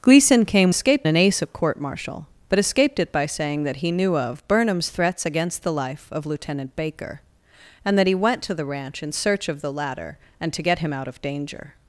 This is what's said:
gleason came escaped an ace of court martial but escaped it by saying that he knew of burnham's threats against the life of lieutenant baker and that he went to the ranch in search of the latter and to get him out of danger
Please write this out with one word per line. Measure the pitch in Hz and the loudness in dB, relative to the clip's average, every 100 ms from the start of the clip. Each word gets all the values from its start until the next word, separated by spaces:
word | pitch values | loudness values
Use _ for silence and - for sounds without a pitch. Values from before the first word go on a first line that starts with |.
gleason | - 277 - 247 | 10 8 8 4
came | 220 202 185 | 6 4 4
escaped | 175 - 285 156 | 4 2 2 4
an | 160 | 4
ace | 190 - | 4 2
of | 156 | -6
court | - 160 - | -2 -2 -2
martial | 139 - - - 151 _ _ | -8 -8 -10 -12 -14 _ _
but | 190 | 0
escaped | 202 - 285 - | 2 2 2 0
it | 170 | -2
by | 151 | -2
saying | 151 - 147 147 | -4 -4 -4 -2
that | 147 131 | -4 -2
he | 170 | -4
knew | 175 190 | 0 0
of | 160 120 131 - | 0 -2 -8 0
burnham's | 214 226 180 156 | 2 2 0 -4
threats | - 175 185 | -2 -2 -2
against | 170 156 170 - | -4 -2 -4 -4
the | 180 | -4
life | 151 131 143 - | -4 -6 -8 -10
of | 156 151 | -8 -6
lieutenant | 147 - 143 131 | -8 -6 -8 -8
baker | - 160 156 - - _ _ _ _ - _ | -6 -8 -8 -12 -14 _ _ _ _ -20 _
and | 202 202 | 0 4
that | |
he | 185 | 4
went | 185 220 254 | 4 2 0
to | - | -4
the | 165 | -6
ranch | 139 139 135 - | -4 -6 -8 -10
in | 151 | -8
search | - 208 202 - | -2 0 0 -2
of | 147 | -6
the | 147 | -6
latter | 143 143 131 82 - _ _ | -6 -6 -6 -12 -14 _ _
and | 165 | -6
to | - | -4
get | 165 175 | -2 0
him | 165 | -2
out | 139 131 | -4 -8
of | - | -8
danger | 139 143 143 - 143 _ | -8 -6 -8 -12 -18 _